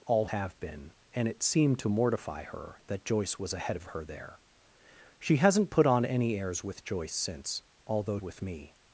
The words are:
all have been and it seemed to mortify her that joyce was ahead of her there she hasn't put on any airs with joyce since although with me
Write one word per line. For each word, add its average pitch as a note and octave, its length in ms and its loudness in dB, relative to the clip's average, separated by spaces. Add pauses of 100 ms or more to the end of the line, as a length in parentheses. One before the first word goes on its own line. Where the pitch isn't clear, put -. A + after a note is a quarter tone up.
all A2 220 2
have G2 320 -4
been D2 320 -10 (220)
and A#2+ 140 0
it - 160 -4
seemed C#3+ 360 4
to A2+ 100 0
mortify G#2 540 0
her - 440 -12
that G2+ 180 -6
joyce G#2+ 320 0
was F#2 160 -6
ahead F2 220 -4
of E2+ 100 -8
her D#2 200 -8
there - 340 -14 (800)
she - 180 2
hasn't F#3+ 320 6
put D#3 160 6
on B2 200 6
any A#2 320 0
airs F#2+ 260 -4
with G2 220 -8
joyce F2 280 -4
since - 480 -6 (240)
although G#2 340 0
with F#2 220 -10
me F2 320 -8 (200)